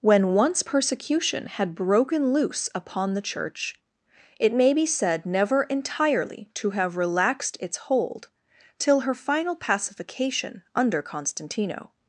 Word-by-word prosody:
When 205 -4 +6
once 220 - +4
persecution 280 +4 0
had 195 -5 -3
broken 250 - +2
loose 285 +1 0
upon 190 +1 -3
the 200 - -2
Church, 200 - -5 0.6
it 220 0 +4
may 255 +3 +5
be 315 +1 +3
said 185 - 0
never 200 +9 +2
entirely 275 -5 -1
to 205 -2 -2
have 185 -3 -1
relaxed 180 +10 +1
its 180 -1 -4
hold, 260 -2 -2 0.5
till 280 -1 +4
her 265 -1 -1
final 295 +7 -1
pacification 200 - -3
under 245 -11 +2
Constantino. 150 +7 -5
220 Hz, 130 wpm, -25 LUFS, 190-275 Hz, 0.6 s, When